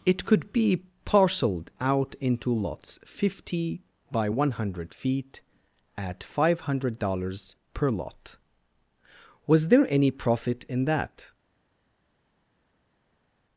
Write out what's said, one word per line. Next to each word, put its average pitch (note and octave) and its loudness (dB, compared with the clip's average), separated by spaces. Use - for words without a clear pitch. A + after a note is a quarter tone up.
It F#3 0
could - 2
be G#3+ 2
parceled C3 2
out C3+ 0
into B2 0
lots F#2+ -4
fifty E3+ -4
by G#2+ 0
one C3 0
hundred F#2 -6
feet - -4
at F#2+ -8
five E3 0
hundred C3 -4
dollars F#2+ -4
per C#3+ 0
lot. - -8
Was D#3+ 4
there B3+ 6
any C#3 4
profit A#2+ -2
in B2+ -2
that? - -4